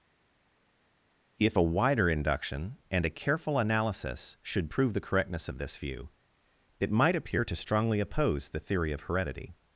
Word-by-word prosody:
If 110 0 +3
a 90 - +5
wider 90 +5 +4
induction 75 - -1
and 90 -3 +1
a 80 - +1
careful 145 - 0
analysis 110 - 0
should 80 - -3
prove 130 -1 +1
the - - -2
correctness - - 0
of - - -8
this - - -3
view, 65 -3 -8 0.7
it - - 0
might 140 +12 +5
appear 155 -7 0
to 85 - -4
strongly 105 +3 +1
oppose 135 - 0
the 75 - -5
theory 85 -2 -1
of 75 0 -6
heredity. 85 -5 -3
100 Hz, 155 wpm, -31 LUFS, 80-115 Hz, 0.7 s, a